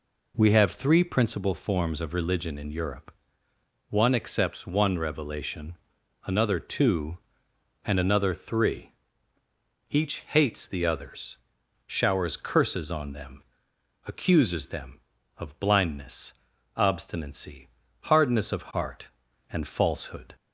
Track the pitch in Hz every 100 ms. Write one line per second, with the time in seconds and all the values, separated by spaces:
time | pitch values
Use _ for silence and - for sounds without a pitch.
0 | _ _ _ - 110 110 98 - 135 165
1 | 175 - 117 104 95 87 - 92 85 76
2 | 80 87 85 92 82 73 73 78 78 67
3 | - _ _ _ _ _ _ _ _ 104
4 | 117 123 - - 90 - - 92 101 87
5 | 80 73 73 76 73 82 78 85 _ _
6 | _ _ - 95 110 90 - - 135 87
7 | 76 87 _ _ _ _ _ _ - 95
8 | 92 104 95 85 - 113 104 67 - _
9 | _ _ _ _ _ _ _ _ _ 143
10 | 156 - - 151 135 - - 90 85 78
11 | 69 - - - _ _ _ _ _ -
12 | 110 95 85 - - 165 127 92 76 80
13 | 71 69 69 67 _ _ _ _ _ _
14 | - - - 175 104 85 73 76 67 -
15 | _ _ _ - 80 - 101 101 87 71
16 | 67 - - _ _ _ _ - 101 90
17 | - 82 73 - - 69 - _ _ _
18 | - 156 143 117 98 92 - 90 76 -
19 | - _ _ _ _ 85 76 - 90 80
20 | - 69 - - _